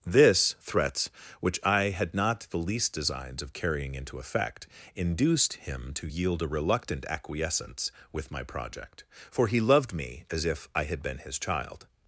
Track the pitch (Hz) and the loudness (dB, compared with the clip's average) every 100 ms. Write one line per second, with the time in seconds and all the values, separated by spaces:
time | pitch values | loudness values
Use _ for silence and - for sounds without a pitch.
0 | - 110 143 95 - - - 98 71 - | 6 8 10 8 2 -2 0 2 2 -2
1 | - - - - 92 - 98 101 101 90 | -6 -8 -20 -2 -2 0 2 4 2 0
2 | 90 95 107 113 - 85 85 113 - 80 | -2 2 0 0 -4 -4 -2 -2 -2 -2
3 | 73 65 65 65 71 - 90 73 69 67 | -4 -4 -8 -10 -10 -4 -2 -2 -4 -6
4 | 67 64 67 110 - - - - - - | -8 -10 -4 -2 -2 -6 -20 -20 -16 -4
5 | 87 85 151 160 - - - 67 64 67 | -2 2 4 4 2 -2 -8 -8 -8 -8
6 | 78 78 90 82 78 76 80 117 - 69 | -6 -2 0 0 -2 -2 0 0 -2 -6
7 | - 78 - 76 80 - - - - - | -6 -8 -6 -4 -2 -4 -6 -8 -10 -10
8 | - 78 - 69 62 - 58 - - - | -10 -10 -8 -10 -8 -8 -8 -10 -16 -20
9 | - - - - 113 117 113 143 127 85 | -20 -20 -8 0 2 4 6 6 4 -6
10 | 64 62 - 82 82 76 - 78 76 73 | -6 -10 -6 -2 -2 -2 -4 -4 -2 -4
11 | 71 65 - - - 78 62 50 - _ | -4 -8 -8 -8 -4 -4 -6 -14 -20 _